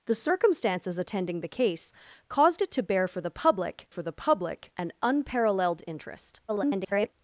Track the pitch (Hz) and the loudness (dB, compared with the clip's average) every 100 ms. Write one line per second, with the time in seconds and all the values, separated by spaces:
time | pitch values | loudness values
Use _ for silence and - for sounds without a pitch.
0 | - 226 - 359 440 330 208 180 185 175 | 2 2 4 4 4 4 0 0 -2 -4
1 | 180 202 175 175 160 - 240 165 - - | -4 -4 -4 -6 -8 0 0 0 -4 -6
2 | - - _ - 320 339 392 - 196 190 | -20 -20 _ 4 4 4 -2 -2 0 0
3 | 185 185 170 - 320 190 170 - - - | 0 -2 -8 2 2 2 -4 -8 -14 -8
4 | 160 - - 302 170 156 - - 175 - | -8 -4 0 0 0 -8 -12 -8 -8 -2
5 | 240 285 277 247 220 196 180 170 - 156 | 0 0 0 0 2 2 0 -2 -8 -12
6 | - - - - - 208 190 196 185 202 | -12 -10 -12 -12 -6 -2 0 0 0 -2
7 | 220 _ | -2 _